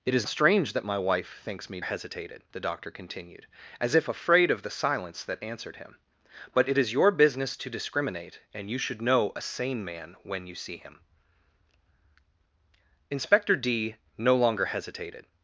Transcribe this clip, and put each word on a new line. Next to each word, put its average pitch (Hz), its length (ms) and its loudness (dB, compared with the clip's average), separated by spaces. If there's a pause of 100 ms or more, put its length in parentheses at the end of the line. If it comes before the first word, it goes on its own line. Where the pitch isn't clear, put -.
"It 127 100 2
is 117 120 2
strange 160 460 4
that 117 100 0
my 101 140 0
wife 92 440 0
thinks 98 280 -8
me 92 140 -8
hesitated," 90 680 -8
the 95 80 -8
doctor 85 320 -6
continued, 87 560 -14 (320)
as 123 160 2
if 156 120 4
afraid 170 440 4
of 104 100 0
the 104 80 -6
silence 113 540 -4
that - 180 -6
answered 110 340 -10
him. - 220 -16 (560)
"But 127 140 4
it 139 100 4
is 113 140 2
your 160 180 6
business 143 460 2
to 117 180 -8
discriminate, 98 680 -4 (140)
and 101 160 -8
you 120 80 -2
should 113 240 -6
know 120 320 2
a - 80 -8
sane 127 420 -6
man 85 380 -10
when 95 240 -6
you 90 80 -12
see 87 220 -10
him." 73 240 -18 (2000)
Inspector 190 460 2
D 117 400 -2 (200)
no 123 200 6
longer 113 300 4
hesitated. - 600 -8 (180)